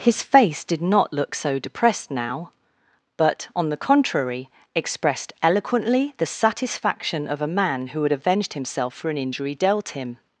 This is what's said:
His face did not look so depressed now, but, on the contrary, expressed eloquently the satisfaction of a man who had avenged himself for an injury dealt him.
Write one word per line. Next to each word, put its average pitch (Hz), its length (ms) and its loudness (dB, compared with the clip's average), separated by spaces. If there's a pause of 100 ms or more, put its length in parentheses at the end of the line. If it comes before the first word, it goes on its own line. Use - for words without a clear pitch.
His - 220 2
face 240 400 4
did 156 180 -2
not 185 320 2
look 143 220 -2
so 139 240 -2
depressed - 500 0
now, 127 440 -6 (640)
but, - 380 2
on 160 140 0
the 151 80 -2
contrary, 135 720 2 (240)
expressed - 580 -2 (120)
eloquently 240 760 2
the 247 80 0
satisfaction 214 1000 -2
of 147 120 -4
a 151 160 -2
man 139 340 -2
who 147 120 -4
had 147 100 2
avenged 185 420 0
himself 131 420 -4
for 160 160 -6
an 151 60 -4
injury 139 360 -4
dealt 202 360 0
him. 123 280 -8 (240)